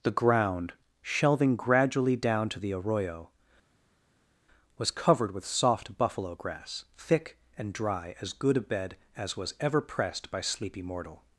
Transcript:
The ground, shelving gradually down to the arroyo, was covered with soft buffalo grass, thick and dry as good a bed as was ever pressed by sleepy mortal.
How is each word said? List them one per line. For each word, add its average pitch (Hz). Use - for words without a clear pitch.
The 117
ground, 104
shelving 143
gradually 127
down 110
to -
the 98
arroyo, 92
was 113
covered 117
with 95
soft 117
buffalo 98
grass, -
thick -
and 107
dry 95
as 95
good 135
a 120
bed 95
as 101
was 92
ever 147
pressed -
by 95
sleepy -
mortal. 87